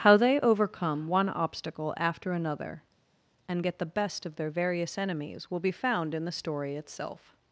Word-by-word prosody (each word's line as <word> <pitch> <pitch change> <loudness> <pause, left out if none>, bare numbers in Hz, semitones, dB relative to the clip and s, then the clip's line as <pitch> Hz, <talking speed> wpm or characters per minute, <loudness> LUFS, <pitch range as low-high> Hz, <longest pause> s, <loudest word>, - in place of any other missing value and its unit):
How 205 -1 +12
they 250 +6 +6
overcome 190 - +3
one 190 +3 +4
obstacle 160 -3 -3
after 165 +2 -1
another, 160 -5 -3 0.7
and 175 -1 -1
get 180 -1 -1
the 180 - -1
best 185 +2 -2
of 155 - -9
their 155 -1 -3
various 175 +2 -1
enemies, 170 -7 -4
will 180 -1 -3
be 190 - +2
found 175 -7 0
in 160 0 -2
the 175 - -4
story 145 -4 -3
itself. 150 0 -10
175 Hz, 175 wpm, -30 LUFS, 160-190 Hz, 0.7 s, How